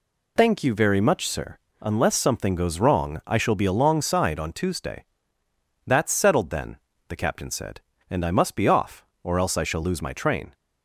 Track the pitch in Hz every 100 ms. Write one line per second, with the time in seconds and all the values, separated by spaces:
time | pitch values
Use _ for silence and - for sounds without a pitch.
0 | _ _ _ - 226 202 139 104 107 98
1 | 113 185 - - - - _ _ 107 107
2 | 175 - 147 113 101 87 87 82 120 113
3 | 71 78 - 110 120 98 98 98 147 160
4 | - 180 113 78 80 - 185 180 - 52
5 | _ _ _ _ _ _ _ _ - 131
6 | - - 202 147 80 78 57 57 _ _
7 | _ 85 85 - 65 - 50 52 _ _
8 | _ 92 85 101 185 - 104 180 - -
9 | _ _ - 87 92 - 78 85 85 85
10 | 69 65 156 92 - _ _ _